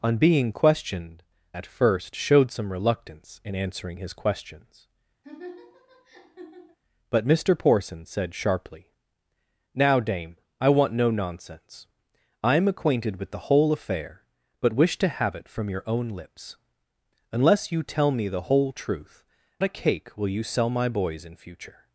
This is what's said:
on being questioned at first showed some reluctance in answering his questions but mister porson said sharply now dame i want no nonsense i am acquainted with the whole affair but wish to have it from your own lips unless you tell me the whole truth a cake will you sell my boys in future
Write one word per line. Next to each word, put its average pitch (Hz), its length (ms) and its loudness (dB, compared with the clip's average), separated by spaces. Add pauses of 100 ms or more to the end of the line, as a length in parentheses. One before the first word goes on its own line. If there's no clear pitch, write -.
on 117 140 2
being 139 340 4
questioned 85 680 0 (300)
at 87 140 -12
first - 480 0
showed 139 380 4
some 101 200 -8
reluctance 92 720 -4
in 98 120 -8
answering 92 420 -6
his 92 160 -10
questions - 760 -6 (2250)
but 113 160 0
mister 165 300 2
porson 95 480 2
said 90 280 -6
sharply - 600 -4 (800)
now 135 240 4
dame 90 380 -6 (240)
i 131 80 4
want 139 240 4
no 117 180 2
nonsense 87 760 -8 (560)
i 123 100 4
am 185 140 4
acquainted 120 500 -2
with 98 120 -8
the - 200 -8
whole 151 220 6
affair - 520 -6 (360)
but 113 180 2
wish 175 200 4
to 175 100 2
have 104 260 -2
it - 140 -14
from 104 200 -6
your 95 160 -4
own 117 260 -2
lips - 440 -14 (760)
unless 147 400 4
you 160 100 -2
tell 147 300 0
me 110 160 -2
the 90 180 -4
whole 139 240 2
truth - 540 -8 (360)
a 190 140 -2
cake - 440 -4
will 101 120 -2
you 107 160 -2
sell 117 240 0
my 123 180 -2
boys 87 380 -2
in 82 100 -16
future - 600 -20